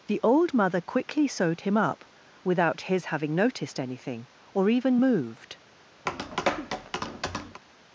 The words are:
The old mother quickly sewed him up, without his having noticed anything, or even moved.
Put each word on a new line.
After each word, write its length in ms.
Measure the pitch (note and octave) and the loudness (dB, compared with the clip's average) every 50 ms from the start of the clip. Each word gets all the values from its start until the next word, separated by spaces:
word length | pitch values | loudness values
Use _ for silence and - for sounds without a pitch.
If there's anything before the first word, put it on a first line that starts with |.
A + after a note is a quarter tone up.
| - | -2
The 120 | - G#3 - - | -2 -2 2 4
old 300 | A3 B3 D#4 F4+ E4 - | 4 6 6 4 4 4
mother 280 | A#3+ G3 F#3 F3+ F3+ | 2 2 4 2 -2
quickly 460 | - - - B3+ - - - D4+ D4 | -4 -2 -4 -2 -2 0 0 2 2
sewed 360 | C4 - - G3 E3 E3 - | 2 2 0 0 0 0 0
him 160 | - G3 G3+ | -2 0 2
up, 280 | A3 G3 D3 - - - - - - - - - - - | 2 2 0 -2 -6 -14 -20 -20 -20 -20 -20 -20 -6 -2
without 400 | F#3 F3+ E3+ F3 D#3+ - - - | 0 2 4 4 2 2 -2 -2
his 220 | - F#3+ F#3 - | 0 -2 0 0
having 300 | - E3+ C#3+ D#3 D3 D3+ | -2 -4 -4 -2 -2 2
noticed 460 | F3 G3+ B3+ - - D#3 C#3 - - | 2 2 2 0 -2 -8 -8 -6 -8
anything, 460 | C3+ B2+ B2+ B2 - C#3+ B2 A2+ B2 - - - - - - | -6 -6 -8 -10 -10 -10 -10 -10 -12 -16 -20 -20 -20 -6 -2
or 160 | G3 F#3+ G#3 | 2 2 4
even 340 | A#3 B3+ A#3 C4 B3+ A#3+ | 2 2 2 2 2 4
moved. 580 | B3+ C4 A#3+ F3 B2+ A2+ A2+ - - - - - - - - - - - - - - - - - - - - - - - - - C4+ - - - - - - - - - - - - - - - D3 C#3+ - - - - - - - - | 4 4 2 2 0 -4 -8 -14 -18 -20 -20 -20 -20 -20 -20 -20 -20 -20 -20 -8 -8 -8 -8 -8 -12 -8 -8 -2 -2 -2 -2 -2 -8 -8 -10 -10 -10 -12 -10 -10 -8 -10 -8 -10 -10 -8 -8 -10 -12 -12 -16 -20 -20 -20 -20 -20 -20 -20